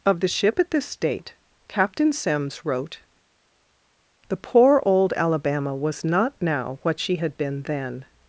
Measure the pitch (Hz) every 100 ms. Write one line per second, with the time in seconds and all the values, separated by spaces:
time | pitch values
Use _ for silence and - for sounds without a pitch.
0 | 196 175 185 - 202 226 349 311 - -
1 | 160 110 - - _ _ - - 196 -
2 | 302 285 190 147 143 - 160 127 151 -
3 | _ _ _ _ _ _ _ _ _ _
4 | _ _ _ 190 - 240 254 285 - 190
5 | 190 - 165 160 143 147 139 135 151 147
6 | 160 175 240 _ 170 143 120 135 165 160
7 | - 170 160 - 143 139 139 147 131 123
8 | 127 _